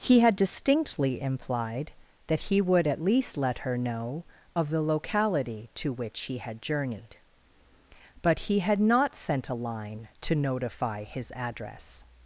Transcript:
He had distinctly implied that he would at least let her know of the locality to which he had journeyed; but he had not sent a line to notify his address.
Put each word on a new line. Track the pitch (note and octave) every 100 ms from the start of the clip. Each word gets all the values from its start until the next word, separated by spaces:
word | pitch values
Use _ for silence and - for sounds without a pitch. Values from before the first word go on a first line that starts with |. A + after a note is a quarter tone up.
He | - B3
had | A#3
distinctly | G3 G3 - - D4 D4+ - C3+ B2+
implied | C3+ C3 - A#2+ A2+ A#2 D#3 - - _
that | - D#3+ -
he | G3
would | F3+ F3+ D3+
at | C3+
least | E3 B3 B3+ -
let | C3 A#2+
her | C3 B2
know | B2 A2+ A#2 D3 - - _
of | F3 D3+
the | D#3+
locality | D#3 D#3 - G#3 G#3+ E3+ B2+ A2 A#2+
to | - D3
which | B2 A2+ -
he | - B2
had | A#2+ A2+
journeyed; | - D3+ C3+ G#2+ A2+ - _ _ _ _ _ _ _ - - -
but | E3+ D#3+ -
he | G3+
had | F3+ G3+
not | G#3+ A#3+ C#4+
sent | - - C#3 -
a |
line | A#2+ A#2+ A2+ G#2 G#2+ A2 -
to | -
notify | D#3 C#3+ B2+ B2 - A#2+ G#2
his | G#2+ C3+ A2+
address. | B2+ B2 A2+ G#2+ G#2 - - - -